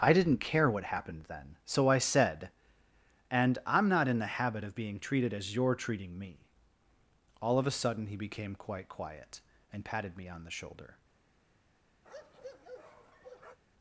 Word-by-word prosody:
"I 160 - +9
didn't 165 -7 +5
care 155 -1 +3
what 105 -7 -1
happened 80 -1 -6
then, 70 +2 -14
so 140 -2 +2
I 135 0 +7
said: 125 - +3 0.8
"'And 125 0 +3
I'm 200 +1 +5
not 180 -7 +4
in 125 -2 +2
the 110 - -1
habit 110 0 -2
of 105 -2 -10
being 105 -2 -7
treated 125 -1 -1
as 100 0 -6
you're 125 +2 +2
treating 100 -8 -7
me.' 95 -7 -14 1.0
"All 120 +4 +3
of 135 - 0
a - - +2
sudden 115 -4 -2
he 105 - -9
became 105 0 -8
quite 95 -2 -10
quiet, - - -12 0.3
and 100 -1 -10
patted 105 -6 -6
me 95 -2 -14
on 85 -2 -14
the 85 - -17
shoulder. - - -12
110 Hz, 155 wpm, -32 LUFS, 100-130 Hz, 1.0 s, I